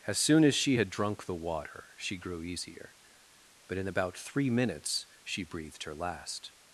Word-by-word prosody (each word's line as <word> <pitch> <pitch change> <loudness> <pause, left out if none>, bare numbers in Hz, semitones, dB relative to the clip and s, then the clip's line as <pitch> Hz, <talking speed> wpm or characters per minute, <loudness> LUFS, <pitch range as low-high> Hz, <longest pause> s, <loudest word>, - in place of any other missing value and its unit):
"As 105 -2 0
soon 155 +1 +8
as 145 -3 +8
she 135 -3 +5
had 100 -5 +3
drunk 105 +2 -2
the 90 - -4
water, 85 -1 -7
she 100 - -4
grew 90 -2 -8
easier 90 -1 -8 0.7
but 90 - -4
in 95 0 -3
about 90 -1 -1
three 140 -1 -1
minutes 120 -10 +1 0.2
she - - -3
breathed 80 -3 -9
her 75 - -9
last! 85 +1 -6
95 Hz, 180 wpm, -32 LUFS, 85-115 Hz, 0.7 s, soon